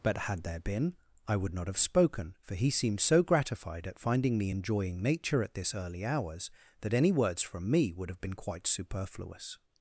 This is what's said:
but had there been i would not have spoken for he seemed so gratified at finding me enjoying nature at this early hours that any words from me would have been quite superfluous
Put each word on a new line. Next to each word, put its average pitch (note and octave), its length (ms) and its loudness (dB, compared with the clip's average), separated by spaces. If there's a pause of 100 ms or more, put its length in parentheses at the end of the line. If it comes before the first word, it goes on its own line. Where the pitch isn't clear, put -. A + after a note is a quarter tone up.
but G#2 140 0
had F#2 280 -4
there E2 160 -6
been A#2 360 0 (320)
i G#2+ 80 2
would F#2+ 180 0
not F2+ 140 -4
have G2 100 -4
spoken - 640 2
for - 160 -8
he A#2+ 140 2
seemed G#2+ 300 0
so E3 220 6
gratified G#2+ 640 0
at - 140 -10
finding B2 380 2
me G2 120 2
enjoying F#2+ 540 -2
nature C#3 400 0
at F#2+ 120 -4
this F#2 200 -6
early F2+ 300 -6
hours G#2 460 -4 (300)
that G#2+ 140 0
any D3+ 180 6
words A2 300 2
from F2+ 280 -4
me C3+ 220 4
would F2+ 160 -6
have F#2 120 -10
been F#2+ 140 -4
quite E2+ 320 -8
superfluous - 960 -6 (220)